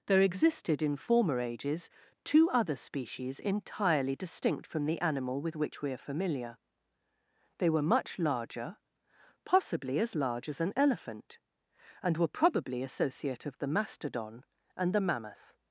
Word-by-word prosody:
There 190 -1 +6
existed 190 - +3
in 150 -2 +1
former 185 - +3
ages 140 +7 -3 0.3
two 320 +2 +7
other 225 - +2
species 130 0 -6
entirely 180 -9 +1
distinct 175 +3 -2
from 155 -3 -2
the 160 +2 -1
animal 140 -5 -1
with 165 +1 -4
which 150 -1 -3
we 145 -2 -2
are 130 - -5
familiar. 140 -7 -4 1.0
They 170 - +4
were 160 -1 +3
much 150 - +2
larger, 145 - -2 0.7
possibly 165 - +2
as 230 -2 -1
large 130 -2 -1
as 145 - -4
an 170 +4 0
elephant, 280 -1 0 0.6
and 180 -6 +1
were 170 0 +3
probably 130 - +1
associate 130 0 -2
of 140 -3 -7
the 140 - -3
mastodon 125 - -3 0.3
and 180 0 0
the 210 - +4
mammoth. 115 - -4
150 Hz, 145 wpm, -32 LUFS, 130-185 Hz, 1.0 s, two